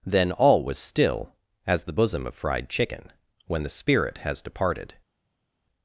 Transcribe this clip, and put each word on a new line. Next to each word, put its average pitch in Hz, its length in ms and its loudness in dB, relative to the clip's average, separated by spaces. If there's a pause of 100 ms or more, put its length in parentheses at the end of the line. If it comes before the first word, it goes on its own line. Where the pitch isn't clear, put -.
Then 92 260 2
all 110 320 4
was 65 140 -4
still 71 580 0 (320)
as 90 160 0
the 85 100 -10
bosom 82 320 0
of 62 80 -8
fried 64 360 -4
chicken - 420 -4 (340)
when 80 180 -2
the 71 60 -4
spirit 95 500 0
has 71 220 -4
departed. - 540 -4 (880)